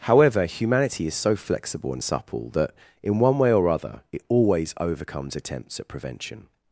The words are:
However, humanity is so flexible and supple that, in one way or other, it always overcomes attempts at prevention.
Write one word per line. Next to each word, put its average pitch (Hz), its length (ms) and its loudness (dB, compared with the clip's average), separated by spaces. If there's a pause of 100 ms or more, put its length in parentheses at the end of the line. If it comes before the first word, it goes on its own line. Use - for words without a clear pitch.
However, 120 400 6
humanity 117 600 -2
is 78 80 -4
so 107 220 0
flexible - 580 -6
and 64 100 -6
supple 60 500 -6
that, 78 220 0 (300)
in 104 160 0
one 131 220 4
way 123 120 4
or 92 160 4
other, 60 340 -4 (100)
it - 160 -8
always 101 520 2
overcomes 73 560 -6
attempts - 440 -10
at - 80 -12
prevention. 62 580 -12 (260)